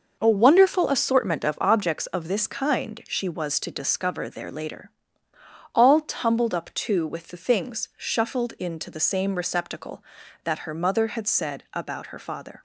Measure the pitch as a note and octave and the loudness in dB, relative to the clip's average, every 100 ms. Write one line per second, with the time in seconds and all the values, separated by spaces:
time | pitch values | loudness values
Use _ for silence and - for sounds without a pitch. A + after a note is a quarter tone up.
0 | _ _ A3+ G3+ A#3 F4 F#4+ - E4+ C4+ | _ _ 2 8 8 8 6 4 2 2
1 | - C4 F#3+ D#3+ C#3 - F#3 A3 F#3 D#3 | 2 2 2 -2 -2 0 2 2 2 -4
2 | - F3+ D#3+ G#3 - - C#4 G3+ - - | -4 -6 -4 -2 -2 -2 -2 -2 -4 -12
3 | - - F#3 E3 D3 - - - E3+ - | -8 -6 -6 -4 -4 -4 -4 -6 -4 -2
4 | F#3 D#3 B2 - F2 C#3 D#3+ - G3+ _ | -4 -4 -8 -8 -10 -8 -8 -10 -18 _
5 | _ _ _ _ - - - - B3+ D#4 | _ _ _ _ -20 -20 -2 6 8 6
6 | - - A#3 A3+ A#3 F3 - - - F#3+ | 2 -2 0 2 0 -2 -6 -8 0 0
7 | D#3 E3 - F3 - A3 E3 - - _ | 0 -6 -10 -10 0 0 0 -8 -8 _
8 | - - A#3 B3+ A#3+ - F3+ E3 - D#3+ | -4 -2 -2 -2 -4 -4 -6 -6 -10 -4
9 | - F#3+ G3 F#3 E3+ F3+ - - - - | -2 0 0 -2 -2 -2 -4 -10 -10 -12
10 | - - - - - D#3 - D#3+ F3+ G3+ | -16 -20 -20 -10 -4 -4 -4 0 0 2
11 | A3 A#3 G3+ - D3+ C#3 _ - C#3 C#3 | 0 -2 -2 -2 -2 -6 _ -8 -6 -8
12 | - - - D3 - - | -10 -12 -10 -10 -10 -16